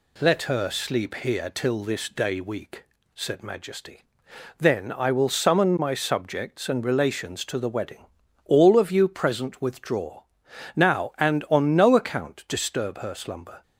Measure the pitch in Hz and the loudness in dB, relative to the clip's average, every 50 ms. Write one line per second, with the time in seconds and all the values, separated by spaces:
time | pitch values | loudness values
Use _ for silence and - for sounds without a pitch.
0 | _ _ _ - 139 165 165 - - - 135 113 101 92 - - - - 127 120 | _ _ _ 0 0 0 0 0 -2 -4 -2 -2 -2 -4 -6 -8 -6 -4 -2 -2
1 | 104 95 - - - 131 117 90 85 92 _ - - 131 117 107 101 107 107 101 | -2 -4 -8 -6 -4 -4 -4 -4 -6 -8 _ -4 -2 -2 -2 -2 -4 -4 -4 -4
2 | - - _ - 117 101 95 95 92 101 107 98 - _ - - _ _ _ _ | -6 -10 _ -4 -2 -2 -2 -4 -6 -8 -10 -10 -10 _ -20 -20 _ _ _ _
3 | _ _ _ - - - 104 90 110 104 98 87 - - - - _ - - _ | _ _ _ -12 -8 -8 -8 -10 -10 -12 -12 -12 -12 -14 -16 -16 _ -18 -20 _
4 | _ _ _ _ _ _ - - - - _ _ 151 165 135 101 92 - - 131 | _ _ _ _ _ _ -20 -20 -20 -20 _ _ 2 2 2 2 -4 -10 -6 -2
5 | 127 131 131 127 139 127 - - - 170 165 196 202 185 180 170 151 139 135 - | -2 0 2 2 2 0 0 2 2 4 4 6 4 4 2 2 0 -2 -2 -4
6 | - - 135 98 90 - - 92 107 - _ - - - 135 127 113 123 127 135 | -2 -2 -2 -2 -2 -6 -8 -8 -8 -10 _ -12 -6 -4 -4 -2 0 0 0 2
7 | 143 139 - - - 87 90 - - - - 127 120 120 113 117 98 - - - | 2 0 -2 -4 -10 -12 -10 -12 -10 -6 -6 -4 -4 -4 -4 -4 -6 -6 -10 -20
8 | - _ _ _ _ _ _ _ _ - 143 143 165 185 214 233 208 170 185 190 | -20 _ _ _ _ _ _ _ _ 4 6 8 8 8 8 6 2 4 4 2
9 | 190 185 - - - 143 117 110 131 123 - _ 135 127 127 - - - 127 101 | 2 2 2 -2 -2 -2 0 -2 -6 -8 -6 _ -6 -6 -6 -8 -6 -4 -4 -4
10 | 85 76 - - _ _ _ _ _ _ - - - - - 156 170 185 147 101 | -4 -6 -12 -18 _ _ _ _ _ _ -20 -18 -18 -8 0 2 2 2 2 0
11 | 87 - _ - 151 156 151 151 - - 156 147 143 147 156 170 190 240 254 233 | -4 -8 _ 0 0 2 2 0 2 2 4 4 4 4 6 6 6 6 6 4
12 | - - - 120 82 76 - - - - - - - - - 127 107 98 87 - | 2 0 -6 -6 -6 -8 -14 -20 -8 -6 -6 -4 -4 -4 -4 -4 -6 -6 -6 -8
13 | - 104 92 - - - 92 85 85 - - - _ _ _ | -10 -10 -10 -10 -10 -10 -10 -12 -14 -16 -20 -20 _ _ _